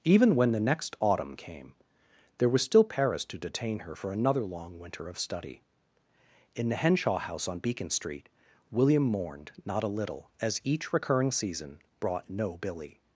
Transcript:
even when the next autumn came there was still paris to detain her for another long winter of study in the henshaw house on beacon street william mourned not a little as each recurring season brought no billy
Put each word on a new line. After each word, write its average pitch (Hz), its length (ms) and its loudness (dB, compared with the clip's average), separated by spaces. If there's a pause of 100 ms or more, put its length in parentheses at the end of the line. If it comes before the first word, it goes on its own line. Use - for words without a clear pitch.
even 208 320 8
when 123 160 4
the 110 80 0
next 135 400 0
autumn 78 360 0
came 69 380 -16 (680)
there 123 100 4
was 131 140 4
still 220 200 8
paris 139 420 0
to - 120 -12
detain 107 420 -6
her 87 160 -10
for 95 160 -6
another 123 320 0
long 87 360 -8
winter 87 280 -12
of 90 120 -12
study 87 420 -8 (920)
in 117 140 0
the 110 60 0
henshaw 151 440 2
house - 280 -6
on 87 120 -6
beacon 110 300 -4
street - 400 -6 (420)
william 143 320 4
mourned 85 480 -4 (140)
not 104 180 -2
a 113 40 -2
little 101 440 -6 (100)
as 110 220 -2
each 151 300 -2
recurring 135 380 2
season 78 480 -6 (200)
brought 90 300 -4
no 95 280 -4
billy 85 440 -10 (140)